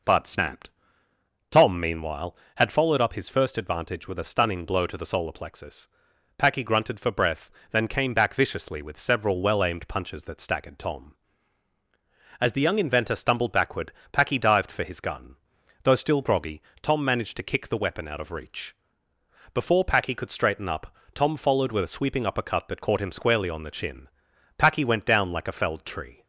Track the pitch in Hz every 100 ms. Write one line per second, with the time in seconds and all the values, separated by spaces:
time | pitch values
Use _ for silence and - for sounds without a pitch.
0 | - 90 - - 80 65 - _ _ _
1 | _ _ _ _ _ 156 139 87 82 82
2 | 78 73 87 _ _ - 120 - 160 143
3 | 117 - - 131 131 - 95 85 82 87
4 | - 87 85 - 113 90 82 92 87 87
5 | 82 95 82 - 80 - 73 - - _
6 | _ _ _ - 143 139 110 110 110 110
7 | 120 104 90 80 - - - 113 113 139
8 | 135 113 104 - 139 - - 78 73 76
9 | - 120 104 90 98 107 90 85 - 101
10 | 90 78 - 80 - 78 71 71 92 69
11 | 67 _ _ _ _ _ _ _ _ _
12 | _ _ - - 123 139 147 214 165 120
13 | 117 110 - 120 120 98 87 92 82 -
14 | - - 143 135 110 104 - - 90 87
15 | 92 69 62 - _ _ _ _ - 127
16 | - 143 131 95 78 78 _ _ - 151
17 | 139 123 107 - - - - 107 98 -
18 | 78 76 78 82 64 - - _ _ _
19 | _ _ _ _ - - - 180 185 135
20 | - 123 110 - 110 101 95 78 - _
21 | _ - 147 156 143 135 131 107 85 -
22 | - 131 107 - - 85 - - - 101
23 | 95 - 120 113 92 80 78 - - 67
24 | 67 _ _ _ _ - 156 - 127 113
25 | - 110 92 82 - - 90 80 - -
26 | 64 -